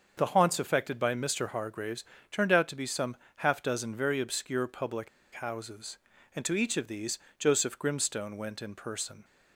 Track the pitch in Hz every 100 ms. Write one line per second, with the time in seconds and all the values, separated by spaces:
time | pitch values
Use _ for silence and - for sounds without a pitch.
0 | _ - 143 196 175 - 131 143 - 123
1 | 120 120 139 - 120 120 107 110 107 117
2 | - - _ - 202 180 165 135 131 -
3 | 127 120 - - 151 139 139 120 117 110
4 | 139 139 120 - - 127 127 - 123 113
5 | 110 _ _ - 120 117 113 104 110 -
6 | _ _ - - 131 185 233 165 120 107
7 | 113 - - _ 151 139 123 - 147 143
8 | - 110 104 104 107 107 110 98 117 107
9 | - 107 - _ _